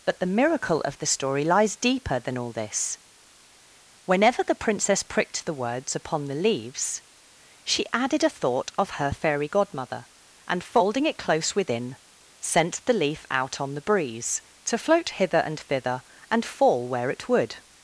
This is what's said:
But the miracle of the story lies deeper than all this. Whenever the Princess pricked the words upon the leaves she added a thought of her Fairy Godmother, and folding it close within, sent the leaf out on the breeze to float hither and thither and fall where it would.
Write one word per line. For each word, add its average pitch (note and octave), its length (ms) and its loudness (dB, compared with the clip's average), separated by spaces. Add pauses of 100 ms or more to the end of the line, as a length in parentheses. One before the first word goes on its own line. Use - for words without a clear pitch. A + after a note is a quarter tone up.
But - 160 -2
the F#3 180 0
miracle B3 440 2
of - 160 -4
the - 80 -8
story C#3 400 0
lies G3+ 300 4
deeper B3 440 0
than B2+ 180 -4
all A#2+ 140 -6
this. - 460 -4 (1080)
Whenever G#3+ 380 4
the - 180 0
Princess G3+ 420 0
pricked - 420 -4
the E3+ 80 -4
words B2+ 420 -6
upon D3+ 300 -4
the C#3 100 -6
leaves D3 680 -2 (600)
she - 300 -2
added C4 300 0
a D#4 120 0
thought B2+ 400 -2
of - 220 -2
her C#3+ 140 0
Fairy D3 360 0
Godmother, C3+ 600 -2 (400)
and F3 160 -2
folding A3+ 420 2
it D#4 140 0
close D#3+ 340 0
within, B2 420 -2 (440)
sent - 460 2
the B3+ 80 4
leaf D#3 360 0
out C3 320 -4
on C#3 140 -4
the D3 120 -8
breeze C3 540 0 (220)
to - 160 -2
float - 420 0
hither E3+ 200 4
and D#3 200 -4
thither B2+ 420 -4 (300)
and A3+ 140 0
fall C3 420 2
where B2 220 -2
it - 180 -8
would. F#3 280 2 (280)